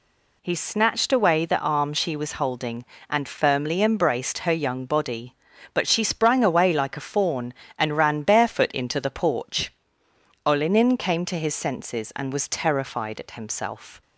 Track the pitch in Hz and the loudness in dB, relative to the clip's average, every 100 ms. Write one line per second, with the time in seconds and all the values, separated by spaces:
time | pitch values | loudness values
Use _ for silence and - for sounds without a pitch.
0 | _ _ _ _ - 175 - 208 220 - | _ _ _ _ -6 -6 -4 0 0 0
1 | - 254 196 160 170 185 156 147 143 147 | 0 4 4 4 2 0 2 0 0 -2
2 | - 151 147 - 135 123 120 117 - - | -4 -4 -6 -2 -2 -2 -6 -6 -10 -20
3 | - 147 139 - 147 143 151 175 220 214 | -4 -4 -4 0 2 2 0 0 2 2
4 | 165 123 131 - 175 165 139 127 127 151 | 2 0 -4 -4 -2 0 -2 -4 -2 -2
5 | 143 117 123 _ _ - - - - - | 0 -6 -10 _ _ -20 -6 -4 0 0
6 | 214 - 226 262 214 170 185 156 139 151 | 0 2 4 4 4 4 4 2 -2 -6
7 | - 208 190 131 120 - - - 156 151 | -4 0 0 0 -6 -12 -20 -4 -2 2
8 | 151 151 143 214 233 - 127 - 123 147 | 2 2 4 4 4 2 0 0 -4 -2
9 | 139 - 170 120 - - - _ _ _ | -4 0 0 0 -4 -6 -6 _ _ _
10 | _ _ _ _ 147 147 156 214 240 254 | _ _ _ _ 0 2 4 4 4 2
11 | 190 170 180 170 156 - 151 127 - 117 | 0 -2 -2 -2 -4 -2 -4 -4 -6 -6
12 | 110 - 135 139 - - 165 139 131 123 | -6 -6 -4 -4 -4 -2 0 0 -2 -6
13 | 110 107 - - 107 - 104 110 - - | -6 -8 -12 -12 -10 -6 -6 -8 -16 -20
14 | _ | _